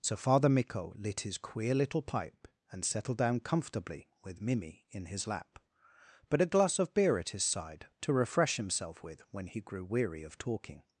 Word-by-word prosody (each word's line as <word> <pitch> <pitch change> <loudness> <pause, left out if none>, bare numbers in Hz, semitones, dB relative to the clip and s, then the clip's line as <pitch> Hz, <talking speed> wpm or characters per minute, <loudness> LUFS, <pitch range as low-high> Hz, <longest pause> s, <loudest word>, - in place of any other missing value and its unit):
So 110 - +1
Father 135 +6 +5
Mikko 130 -2 +1
lit 105 -1 -4
his 100 -7 -5
queer 115 +8 -2
little 140 +3 +2
pipe, - - -6 0.2
and 90 -3 -5
settled 110 +5 -1
down 120 -1 +2
comfortably 165 +4 -3 0.2
with 95 -1 -13
Mimi 110 -8 -3
in 95 -3 -10
his 95 +2 -5
lap, - - -7 0.7
but 150 +3 +4
a - - +7
glass 195 +1 +5
of 185 - +1
beer 200 -3 +5
at - - -4
his 100 -3 -1
side 80 -4 -1
to 150 - 0
refresh 130 +5 +3
himself 85 -6 -3
with 80 -2 -13
when 95 -2 -8
he 110 - -7
grew 95 -2 -10
weary 100 -6 -2
of 80 0 -15
talking. - - -7
110 Hz, 190 wpm, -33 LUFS, 95-135 Hz, 0.7 s, a